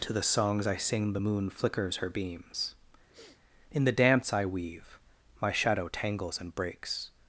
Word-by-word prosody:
To - - -3
the - - -1
songs 105 0 +3
I 100 -3 0
sing 105 +1 0
the 100 - -2
moon 100 -1 0
flickers 95 0 -1
her 90 - -3
beams; 90 -2 -5 1.0
In 140 -2 +2
the 130 - +6
dance 130 -1 +6
I 100 -1 +2
weave 85 -3 -7 0.4
my - - +1
shadow 95 -5 +2
tangles 95 -1 -4
and 85 -1 -11
breaks. 90 -3 -5
100 Hz, 165 wpm, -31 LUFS, 90-105 Hz, 1.0 s, the